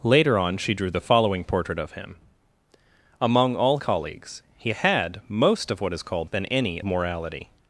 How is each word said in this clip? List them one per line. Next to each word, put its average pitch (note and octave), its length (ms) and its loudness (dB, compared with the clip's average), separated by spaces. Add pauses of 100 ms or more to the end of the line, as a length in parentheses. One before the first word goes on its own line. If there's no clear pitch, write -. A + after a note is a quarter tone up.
Later C3 340 6
on F#2 200 0
she A2 160 -4
drew G2 160 -2
the F2 180 -4
following G#2+ 360 4
portrait F2 340 -4
of D2+ 140 -8
him: - 240 -16 (1040)
"Among B2 340 4
all B2+ 220 2
colleagues, F2 640 -4 (140)
he - 140 -6
had G#2+ 580 -2
most D3 420 2
of G#2 120 -4
what F2+ 100 -2
is E2 100 -6
called E2+ 280 -4
than F#2+ 220 -6
any B2 380 -2
morality. F2 680 -4 (180)